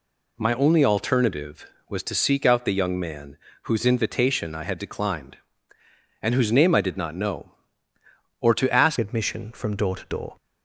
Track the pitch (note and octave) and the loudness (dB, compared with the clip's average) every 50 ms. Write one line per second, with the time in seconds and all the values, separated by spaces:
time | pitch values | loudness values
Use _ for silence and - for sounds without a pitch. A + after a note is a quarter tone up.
0 | _ _ _ _ _ _ _ - G#2 A2+ A#2+ B2 C#3 D3+ E3+ D#3+ C#3+ A2 G#2 G2+ | _ _ _ _ _ _ _ -6 -4 -4 -2 0 0 2 2 2 2 2 2 0
1 | - - C3 B2+ B2 A2+ D#2+ D2+ D2 D2 C#2+ - - - _ _ _ _ G#2 F#2 | 0 0 0 2 0 0 -2 -4 -8 -8 -12 -16 -20 -20 _ _ _ _ -8 -6
2 | - - G#2+ - - - C#3 C#3 - B2+ B2 A#2+ - G#2+ G2 F#2+ F#2 F#2 F#2 F2+ | -6 -6 -6 -4 -2 -2 -2 2 4 2 2 4 2 -2 0 0 0 0 0 -2
3 | F2+ E2 D2+ D2 C#2+ C#2+ C#2+ _ _ - - _ _ - A2+ G#2 - B2 B2+ A#2+ | -4 -4 -6 -8 -12 -14 -16 _ _ -20 -20 _ _ -2 0 2 4 2 4 4
4 | A#2+ - - - B2 C3+ C3 - - D#2+ D#2+ D#2+ D#2 F2+ F#2+ E2 G2+ - - - | 0 -2 0 0 0 2 0 -2 -4 -6 -6 -6 -4 -6 -4 -6 -6 -10 -4 -2
5 | G#2 G#2 F2 D2+ C2 C2 - _ _ _ _ _ _ _ - _ _ _ _ _ | -2 -2 -2 -4 -6 -14 -20 _ _ _ _ _ _ _ -20 _ _ _ _ _
6 | _ _ _ _ - A2 B2 C3 A#2+ G#2 A2+ C3 D#3+ F#3 D#3 G#2+ F2+ F#2 D#2+ F#2+ | _ _ _ _ -2 0 2 2 2 4 6 6 6 6 4 2 2 0 -2 -2
7 | F2 D#2 D#2 F2+ G#2 G#2 F2 C2 - - _ _ _ _ _ _ _ _ _ _ | -4 -4 -4 -2 -2 -2 -4 -4 -8 -16 _ _ _ _ _ _ _ _ _ _
8 | _ - _ _ _ _ _ _ - A#2 A2+ - C3 A#2+ - B2 C#3+ D#3+ - - | _ -20 _ _ _ _ _ _ 2 2 4 4 2 2 4 4 4 4 2 -2
9 | A2+ G#2 - A2+ G#2+ - - G#2 G#2 G#2+ - - - G#2+ G#2 G2+ G#2+ F#2+ F#2 - | -4 -2 -2 -2 -2 -2 -6 -6 -10 -10 -10 -6 -4 -4 0 0 0 0 0 -4
10 | - _ E2+ E2 E2+ E2+ - _ _ _ _ _ | -6 _ -6 -6 -6 -8 -12 _ _ _ _ _